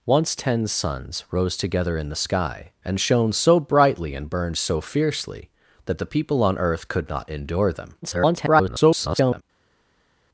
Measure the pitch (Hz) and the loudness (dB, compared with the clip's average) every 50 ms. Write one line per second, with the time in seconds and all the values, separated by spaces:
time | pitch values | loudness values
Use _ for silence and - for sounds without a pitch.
0 | _ - 127 151 160 - - - - 135 120 113 110 101 - - - 82 69 64 | _ 4 2 4 4 0 -4 -4 -2 0 0 0 0 -2 -2 -4 -4 -4 -4 -6
1 | 65 65 - - - _ - 90 92 90 - - - 90 87 90 90 87 82 80 | -10 -10 -12 -12 -10 _ 0 0 0 0 -2 -4 -4 -2 0 0 0 0 -2 -4
2 | 76 73 76 - - - 98 92 87 69 57 50 - - _ _ _ - 95 95 | -4 -6 -6 -6 -4 -2 -2 -2 -2 -4 -6 -10 -16 -20 _ _ _ -4 -2 -2
3 | - - 131 120 113 110 101 - - 165 170 175 143 - 143 143 143 139 - - | 0 2 2 2 2 2 0 2 4 6 4 4 4 2 4 6 6 4 4 -2
4 | 82 76 69 69 73 78 90 87 87 85 82 - - - 87 78 - - - 143 | -6 -8 -6 -8 -8 -6 -4 -4 -4 -4 -4 -4 -2 -2 -2 -2 -4 -4 -2 0
5 | 156 156 139 - - - 50 52 - _ _ _ _ _ _ _ _ - 90 - | 0 0 -2 -4 -10 -10 -12 -14 -16 _ _ _ _ _ _ _ _ -6 -4 -4
6 | 95 - - 147 151 - 147 131 110 95 107 - 92 85 82 80 - _ - 92 | -6 -2 -2 -2 0 0 0 2 4 2 2 2 0 0 0 -2 -6 _ -4 -4
7 | 78 - 78 67 - - 78 73 73 - 85 90 104 95 - - 90 90 - _ | -4 -2 -6 -8 -6 -8 -8 -8 -6 -4 0 0 0 0 0 -4 -12 -16 -16 _
8 | - - - - 135 160 175 - - 151 156 156 156 151 117 - 151 156 165 - | -12 -6 -2 2 2 2 2 0 0 4 4 4 4 2 0 4 4 4 4 4
9 | - - - - 135 127 123 - _ _ _ _ _ _ _ _ _ _ _ _ | -2 -2 2 2 2 2 2 -2 _ _ _ _ _ _ _ _ _ _ _ _
10 | _ _ _ _ _ _ | _ _ _ _ _ _